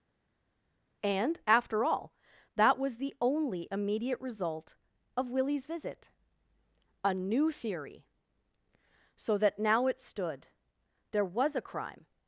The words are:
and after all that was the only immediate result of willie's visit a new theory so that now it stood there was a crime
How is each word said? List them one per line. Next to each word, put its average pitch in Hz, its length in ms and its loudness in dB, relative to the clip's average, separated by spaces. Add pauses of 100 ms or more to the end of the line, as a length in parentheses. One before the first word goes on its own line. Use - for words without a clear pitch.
(1040)
and 202 440 0
after 220 380 2
all - 280 -2 (440)
that 233 220 6
was 262 200 -2
the 269 220 -4
only 254 500 0
immediate 208 500 -2
result 190 540 -6 (420)
of 247 140 -2
willie's 262 360 0
visit 294 440 -8 (920)
a 190 120 2
new 214 360 2
theory 156 540 -8 (1120)
so 208 220 0
that 196 200 2
now 220 300 4
it 262 140 -2
stood 160 460 -6 (680)
there 208 100 2
was 240 320 0
a 240 60 0
crime 135 440 -8 (220)